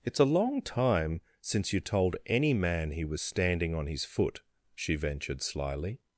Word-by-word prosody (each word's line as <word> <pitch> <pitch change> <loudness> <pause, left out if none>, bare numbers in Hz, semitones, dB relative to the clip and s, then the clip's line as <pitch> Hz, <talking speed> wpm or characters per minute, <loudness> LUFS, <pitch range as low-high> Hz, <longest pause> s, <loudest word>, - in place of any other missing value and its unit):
"It's 120 - -3
a 145 - +10
long 210 - +3
time 100 - +1 0.2
since 105 -1 -1
you 100 - +3
told 95 -1 +1
any 140 +6 +4
man 85 -7 0
he 80 +1 -4
was 75 0 -4
standing 85 -2 +1
on 80 -3 -3
his 75 -4 -3
foot," - - -1 0.3
she 80 - -1
ventured 70 -2 -4
slyly. 70 - -3
85 Hz, 175 wpm, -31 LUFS, 75-120 Hz, 0.3 s, a